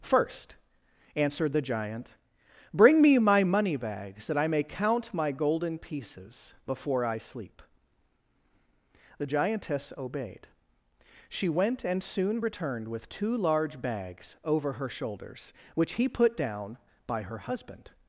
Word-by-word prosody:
"First," - - +1 0.6
answered 145 0 +1
the 155 - +3
Giant, 115 -3 -5 0.6
"bring 315 0 +10
me 290 -3 +9
my 205 -4 +7
money 195 -2 +2
bags, 105 -4 -8
that 155 - -1
I 150 +2 +3
may 155 -2 +1
count 225 +9 -1
my 155 -4 0
golden 160 +4 -1
pieces 120 - -10
before 130 -1 -2
I 115 -1 -1
sleep." - - -11 1.6
The 145 - -4
Giantess 145 -2 -1
obeyed. 130 -5 -8 0.8
She 190 - -1
went 195 +10 0
and 185 +1 -1
soon 205 +4 -1
returned 150 - -4
with 115 0 -8
two 225 +4 -2
large 155 - 0
bags 95 -7 -7
over 150 -3 0
her 130 +1 -6
shoulders, 105 -2 -8 0.2
which 165 0 +1
he 245 +3 +2
put 235 -2 +3
down 105 - -5 0.3
by - - -3
her - - -9
husband. - - -9
150 Hz, 135 wpm, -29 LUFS, 120-190 Hz, 1.6 s, bring